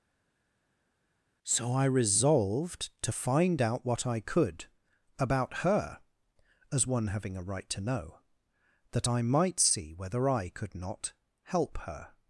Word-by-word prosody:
So 120 +2 +1
I 135 +1 +2
resolved 130 - +3
to 115 - -1
find 155 +6 +2
out 120 +3 -1
what 120 -1 -1
I 115 -2 -2
could - - -1 0.5
about 130 -3 0
her, - - 0 0.7
as 130 -3 +4
one 120 -4 -1
having 100 -2 -6
a 90 - -9
right 95 +1 -9
to 100 - -3
know, 125 +5 -5 0.7
that 120 0 0
I 120 0 +1
might 150 +9 +2
see 80 +1 +5
whether 110 +10 -2
I 115 -10 -1
could 105 +2 -10
not 90 0 -7 0.3
help - - -2
her. - - -13
120 Hz, 135 wpm, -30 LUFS, 100-130 Hz, 0.7 s, see